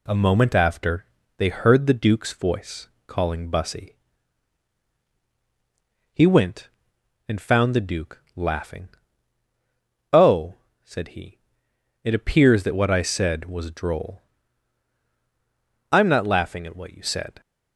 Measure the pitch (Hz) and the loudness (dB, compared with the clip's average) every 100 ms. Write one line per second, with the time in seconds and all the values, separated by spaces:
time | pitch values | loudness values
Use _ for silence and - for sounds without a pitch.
0 | - 104 98 98 123 101 85 - 85 85 | -2 0 2 4 2 2 2 -2 -6 -6
1 | _ _ _ _ 95 - 113 131 139 123 | _ _ _ _ -4 2 4 4 4 2
2 | 110 110 - - 92 87 - - - _ | 2 2 -2 -6 -6 -6 -10 -20 -20 _
3 | _ - 87 82 85 82 82 - - _ | _ -4 -4 -4 -4 -6 -6 -12 -16 _
4 | _ _ _ _ _ _ _ _ _ _ | _ _ _ _ _ _ _ _ _ _
5 | _ _ _ _ _ _ _ _ _ _ | _ _ _ _ _ _ _ _ _ _
6 | _ - 175 180 90 - - _ _ _ | _ 2 4 4 2 -6 -20 _ _ _
7 | _ _ - 107 - 120 120 123 92 85 | _ _ -10 -10 0 2 2 -2 -4 -8
8 | 78 - _ - 85 78 - - 92 _ | -8 -18 _ -6 -4 -4 -10 -18 -20 _
9 | _ _ _ _ _ _ _ _ _ _ | _ _ _ _ _ _ _ _ _ _
10 | _ 156 180 90 85 - _ _ _ - | _ 6 6 4 -4 -16 _ _ _ -12
11 | 85 - 92 _ _ _ _ _ _ _ | -12 -14 -20 _ _ _ _ _ _ _
12 | 117 110 - 160 135 110 95 95 98 92 | -4 -4 0 4 6 4 0 -2 0 0
13 | 85 - 92 80 85 90 82 82 87 78 | -2 -4 -4 -4 -10 -10 -12 -8 -6 -6
14 | - 95 _ _ _ _ _ _ _ _ | -8 -16 _ _ _ _ _ _ _ _
15 | _ _ _ _ _ _ _ _ _ 180 | _ _ _ _ _ _ _ _ _ 2
16 | 208 135 101 95 85 - 85 - 85 90 | 4 0 2 -2 -2 -8 -14 -14 -16 -12
17 | - 95 - - _ _ _ | -10 -8 -10 -16 _ _ _